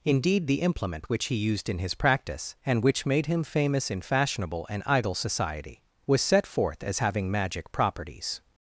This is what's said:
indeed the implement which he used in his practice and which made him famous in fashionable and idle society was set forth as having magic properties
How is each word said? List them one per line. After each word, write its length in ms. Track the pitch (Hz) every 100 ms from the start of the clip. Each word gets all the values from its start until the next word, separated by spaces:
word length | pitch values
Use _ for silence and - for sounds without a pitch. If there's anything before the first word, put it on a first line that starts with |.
indeed 440 | 156 139 143 202 147
the 140 | 139
implement 480 | 175 - 95 80 -
which 160 | 117
he 100 | -
used 340 | 120 107 104 -
in 80 | 90
his 160 | 92
practice 600 | - 143 131 - 67 - -
and 180 | - 117
which 220 | 123 -
made 220 | 139 139 151
him 160 | 170
famous 480 | 156 151 143 139 -
in 100 | 95
fashionable 640 | - 135 139 - 87 85 -
and 140 | 101 -
idle 260 | 135 107
society 720 | 90 107 - 87 76 95 120 _ _ -
was 140 | 139
set 260 | - 196 -
forth 360 | - 92 76
as 160 | 104 98
having 320 | 110 101 95
magic 420 | 104 95 87 -
properties 680 | - 107 - 78 - - - _ _